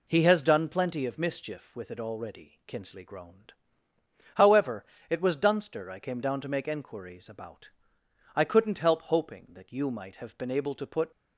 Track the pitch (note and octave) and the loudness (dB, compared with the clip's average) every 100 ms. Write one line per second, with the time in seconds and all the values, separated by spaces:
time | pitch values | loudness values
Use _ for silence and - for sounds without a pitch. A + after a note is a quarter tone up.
0 | _ E3 E3 F3+ C#3+ D#3 D#3+ F3+ F3+ D#3+ | _ 4 6 6 6 4 2 -2 -2 -2
1 | B2 A2+ E3+ - - G2+ - B2 A2 A#2 | -4 -2 -2 -2 -6 -12 -12 -14 -10 -8
2 | A2+ A2+ A2 B2 D3+ _ - A#2+ F#2+ F#2+ | -6 -6 -8 -10 -20 _ -12 -10 -8 -12
3 | F#2 G2 E2+ F#2+ G#2+ _ _ _ _ _ | -14 -16 -16 -20 -20 _ _ _ _ _
4 | _ _ - - G3+ G#3+ C3+ G#2+ _ _ | _ _ -10 6 8 8 4 -8 _ _
5 | _ D#3+ F#3 D3 G3+ G#3+ - A2 F#2 F#2+ | _ 0 2 4 2 2 -4 -10 -10 -10
6 | - B2 C3+ C3+ C#3 C#3 C3+ D3+ C3+ G#2+ | -8 -4 -4 -4 -4 -4 -4 -8 -8 -12
7 | F2+ F2+ - - F2+ - - _ _ _ | -12 -12 -12 -12 -16 -16 -20 _ _ _
8 | _ _ _ - D#3 A3 A3 G3 E3 E3 | _ _ _ -2 4 4 2 0 2 2
9 | - E3 - F#2+ F2+ F#2+ - B2+ C#3 A2+ | 2 0 0 -16 -18 -20 -12 -4 -4 -4
10 | F#2+ - A#2 - B2+ C3+ C#3 C#3 C3+ D#3 | -10 -12 -14 -10 -4 -4 -4 -8 -4 -2
11 | E3 _ _ | -4 _ _